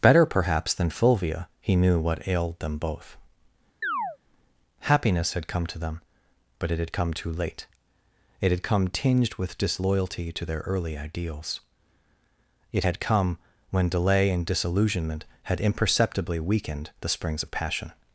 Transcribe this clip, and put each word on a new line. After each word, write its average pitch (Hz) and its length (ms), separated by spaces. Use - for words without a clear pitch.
Better, 147 240
perhaps, 85 480
than 87 160
Fulvia, 90 580
he - 160
knew 90 240
what 82 280
ailed 85 320
them 78 200
both. - 380
Happiness 92 540
had 82 140
come 87 180
to - 120
them, 80 220
but 82 120
it 82 80
had 82 140
come 85 180
too 82 220
late; 85 340
it 92 120
had 90 100
come 98 240
tinged 127 480
with - 240
disloyalty 92 720
to - 140
their 80 160
early 85 360
ideals; 78 640
it 104 140
had 90 180
come 95 380
when 92 180
delay 95 400
and 87 160
disillusionment 87 800
had - 180
imperceptibly 101 760
weakened 80 520
the - 80
springs 78 360
of - 100
passion. - 400